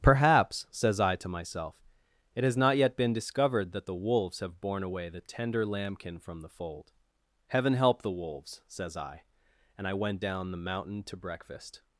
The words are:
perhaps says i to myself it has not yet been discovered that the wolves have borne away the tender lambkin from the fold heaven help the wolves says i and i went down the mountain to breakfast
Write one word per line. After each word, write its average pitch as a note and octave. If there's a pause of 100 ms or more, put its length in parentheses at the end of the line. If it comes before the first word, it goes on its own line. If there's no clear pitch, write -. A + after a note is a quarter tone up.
perhaps C#3
says G#2+
i F#2
to -
myself E2+ (540)
it A#2+
has B2+
not C3
yet C3
been A#2+
discovered A2+
that G2+
the F#2
wolves G2+
have F2
borne G2
away F#2
the F2
tender A#2
lambkin G2
from E2
the D#2+
fold D#2 (540)
heaven C3
help B2+
the G#2
wolves E2
says F2
i C#2+ (540)
and G2
i F#2+
went G2
down F#2
the F2
mountain F#2+
to -
breakfast - (180)